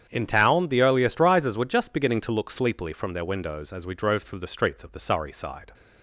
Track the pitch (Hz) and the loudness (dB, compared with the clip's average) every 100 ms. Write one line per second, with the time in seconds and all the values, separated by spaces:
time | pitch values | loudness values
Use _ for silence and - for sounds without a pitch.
0 | _ 123 107 107 110 160 175 123 131 131 | _ -6 0 4 6 4 2 4 4 4
1 | 120 - 170 185 135 104 127 240 - 156 | 2 4 4 4 2 -2 0 0 0 -2
2 | 135 113 - 110 - - 127 113 85 76 | 0 0 0 -2 -2 0 0 -2 -8 -6
3 | 101 87 85 98 82 76 76 92 87 92 | -6 -4 -4 -4 -6 -8 -10 -10 -10 -2
4 | 107 107 - 98 95 - - - 87 - | 0 0 -2 -10 -10 -6 -8 -8 -14 -8
5 | - 90 73 - 76 62 - - _ _ | -2 -2 -2 -6 -8 -10 -16 -20 _ _